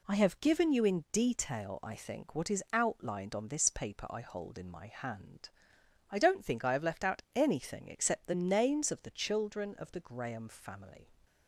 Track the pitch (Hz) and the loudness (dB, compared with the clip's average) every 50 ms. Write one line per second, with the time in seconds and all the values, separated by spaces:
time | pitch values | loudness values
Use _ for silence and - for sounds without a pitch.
0 | _ - 202 202 214 180 - _ - 294 320 311 349 320 285 240 220 202 185 175 | _ 0 4 6 6 6 4 _ 4 4 6 6 6 6 6 6 6 4 4 2
1 | 147 _ - 208 240 247 233 - - - 131 110 101 95 98 - - 107 110 - | -2 _ 0 2 4 4 2 0 -2 -4 -4 -4 -4 -6 -8 -8 -8 -10 -10 -10
2 | - - 110 110 104 - - 147 165 - 208 185 - _ - 226 240 226 - _ | -8 -10 -10 -10 -10 -8 -6 -4 -2 0 -2 -2 -2 _ 0 2 2 0 0 _
3 | - 123 101 101 98 101 - 104 107 107 - 185 - - - - 135 107 101 - | -6 -6 -6 -6 -6 -6 -6 -6 -6 -6 -2 2 2 2 2 0 -6 -6 -6 -10
4 | - - - 117 117 - - 92 85 - - - 90 90 87 85 87 107 - - | -10 -8 -8 -10 -10 -8 -8 -8 -8 -8 -10 -10 -12 -10 -12 -12 -14 -16 -12 -8
5 | - 131 110 98 95 95 90 - - - _ _ _ _ _ _ _ _ _ _ | -8 -8 -8 -8 -12 -18 -18 -18 -18 -20 _ _ _ _ _ _ _ _ _ _
6 | _ _ 196 208 302 359 392 - - - 127 117 - 127 127 143 160 165 156 - | _ _ 2 6 6 6 6 4 -2 -4 -4 0 0 0 0 2 0 -2 -2 0
7 | - 190 190 - _ _ _ 233 302 285 185 127 - - - - - - - - | -2 -2 -2 -4 _ _ _ 2 4 4 2 0 -2 -8 -10 -12 -12 -14 -6 -2
8 | - - 185 - - - 180 180 180 180 190 208 240 269 294 302 294 - 160 - | 0 0 0 0 0 -2 0 0 2 4 4 4 4 4 2 2 0 -2 -4 -4
9 | - - _ - - - 214 214 214 208 - 214 208 202 - - 143 - - 180 | -8 -14 _ -6 -2 0 0 0 0 -2 -4 -6 -6 -6 -8 -10 -12 -10 -10 -12
10 | - - 120 123 123 120 117 113 113 110 - - - - 95 98 101 - - - | -12 -10 -8 -6 -4 -4 -4 -6 -10 -12 -14 -14 -12 -12 -12 -12 -14 -18 -18 -20
11 | - - - _ - _ _ _ _ | -20 -20 -20 _ -20 _ _ _ _